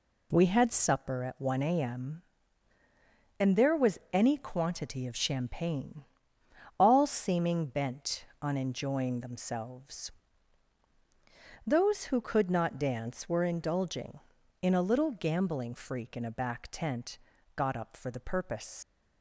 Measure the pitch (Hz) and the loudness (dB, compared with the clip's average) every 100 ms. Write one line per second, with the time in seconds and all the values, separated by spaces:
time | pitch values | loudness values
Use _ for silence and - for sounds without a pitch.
0 | _ _ _ 165 180 214 240 - - 139 | _ _ _ 4 6 6 4 4 4 2
1 | - 127 127 - 131 131 147 175 123 123 | 0 -6 -6 -4 -2 0 0 0 0 -4
2 | 131 160 _ _ _ _ _ _ _ _ | -8 -10 _ _ _ _ _ _ _ _
3 | _ _ _ _ 196 190 269 320 240 - | _ _ _ _ 4 6 4 6 2 0
4 | _ 185 233 294 - 175 165 175 143 135 | _ 2 4 2 -4 -2 -2 -2 -6 -6
5 | 127 117 - 135 123 - 170 147 - 147 | -6 -4 -2 -2 -4 -4 -4 -4 -6 -14
6 | - _ _ _ _ - - - 196 262 | -18 _ _ _ _ -20 -20 4 6 6
7 | 294 - - 175 170 170 147 143 139 135 | 4 0 0 2 2 0 -2 -2 -2 -4
8 | - - - _ 143 139 131 123 139 135 | -8 -8 -12 _ -4 -2 -2 -2 -2 -2
9 | 127 123 123 120 - 117 113 127 135 - | 0 -2 -6 -10 -6 -6 -6 -12 -14 -12
10 | - - _ _ _ _ _ _ _ _ | -12 -14 _ _ _ _ _ _ _ _
11 | _ _ _ - - - - 302 403 403 | _ _ _ -20 -20 -10 2 4 4 2
12 | - 247 - 220 185 180 165 135 143 117 | -2 -2 2 2 4 2 0 0 -2 -2
13 | 113 - - 170 175 170 160 175 185 - | -4 -8 -2 0 0 0 -2 -2 -2 -6
14 | - - _ _ _ _ 185 185 185 247 | -10 -16 _ _ _ _ 2 2 4 2
15 | 311 214 160 165 190 151 120 123 - 127 | 2 0 -2 0 0 -2 -6 -10 -8 -6
16 | 110 123 117 110 127 117 - - 160 120 | -6 -6 -6 -4 -4 -4 -10 -6 -4 -4
17 | - - _ _ _ - 135 120 110 - | -8 -16 _ _ _ -4 -4 -4 -10 -10
18 | 131 120 - 185 - 208 - - - _ | -10 -8 -4 -4 -4 -8 -8 -10 -12 _
19 | _ _ | _ _